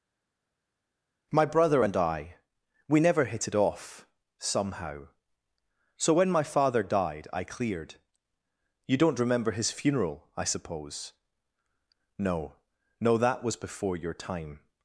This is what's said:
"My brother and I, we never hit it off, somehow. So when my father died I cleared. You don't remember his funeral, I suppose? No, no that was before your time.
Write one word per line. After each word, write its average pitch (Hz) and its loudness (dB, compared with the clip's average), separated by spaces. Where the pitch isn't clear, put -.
"My 151 6
brother 151 4
and 101 0
I, 82 -2
we 151 6
never 156 4
hit 110 -4
it 104 -2
off, - 0
somehow. 92 -6
So - 2
when 185 4
my 165 2
father 127 2
died 87 0
I 92 -4
cleared. 90 -6
You 127 2
don't 147 4
remember 120 2
his 107 -4
funeral, 104 -2
I 92 -4
suppose? - -8
No, 87 -4
no 117 4
that 120 0
was 117 -2
before 95 -6
your 82 -6
time. 78 -10